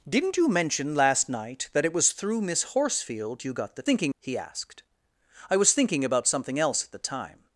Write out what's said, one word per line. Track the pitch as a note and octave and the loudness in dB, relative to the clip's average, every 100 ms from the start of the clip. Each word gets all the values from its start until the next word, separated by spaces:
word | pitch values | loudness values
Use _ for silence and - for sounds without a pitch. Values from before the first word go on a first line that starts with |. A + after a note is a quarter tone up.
| - | 0
"Didn't | G#3 F#4 | 0 2
you | F#4 E4 | 2 4
mention | F3 D#3+ - C#3+ | 4 2 -2 -2
last | D3 C#3 C3 - | 4 4 4 0
night | A#2+ A2 C3+ - | -4 -6 -10 -2
that | D3 | 0
it | D#3+ | 0
was | E3 - | 2 0
through | - G3 A3+ | 0 -4 -2
Miss | F#3+ E3 | -2 -4
Horsfield | - B3+ C#4+ - - A2+ G#2+ B2 | -2 0 0 -2 -4 -6 -6 -6
you | C3+ | -6
got | B2 G#2+ | -4 -6
the | - | -4
thinking?" | F#3+ C4 D3+ - | 0 2 0 -4
he | - A#2+ | -6 -6
asked. | E2 - - - _ _ _ _ _ - - | -6 -12 -14 -18 _ _ _ _ _ -20 0
"I | F#3+ | 4
was | G3+ | 4
thinking | - C4 D3+ | 4 2 2
about | C3 B2+ - | 2 2 2
something | C#3+ C3 C3+ | -2 -4 0
else | D#3 A#2 | 0 0
at | - | -6
the | - | -10
time." | - C3 G#2+ - _ | -8 -8 -10 -14 _